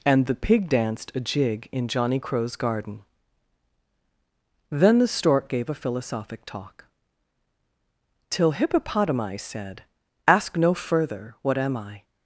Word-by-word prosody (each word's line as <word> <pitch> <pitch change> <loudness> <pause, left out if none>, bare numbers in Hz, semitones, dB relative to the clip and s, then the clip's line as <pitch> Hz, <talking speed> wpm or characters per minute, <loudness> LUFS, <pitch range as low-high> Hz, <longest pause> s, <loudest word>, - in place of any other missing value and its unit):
And 135 -2 +5
the 130 0 -1
Pig 215 - +2
Danced 115 -6 -1
a - - -1
Jig 120 -3 -1
In 125 -2 -3
Johnny 125 +2 0
Crow's 120 -3 -3
Garden. 110 -3 -5 1.7
Then 200 +11 +6
the 245 - +5
Stork 140 -10 +2
Gave 125 -1 -4
a 150 - -3
Philosophic 115 -4 -7
Talk 95 -3 -14 1.4
Till 165 -4 +2
Hippopotami 200 - -1
Said: 100 -4 -10 0.4
"Ask 180 +1 +5
no 170 +1 +4
further 160 -10 -3
'What 135 -1 0
am 135 -1 -1
I?'" 100 -2 -13
130 Hz, 125 wpm, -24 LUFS, 115-160 Hz, 1.7 s, Then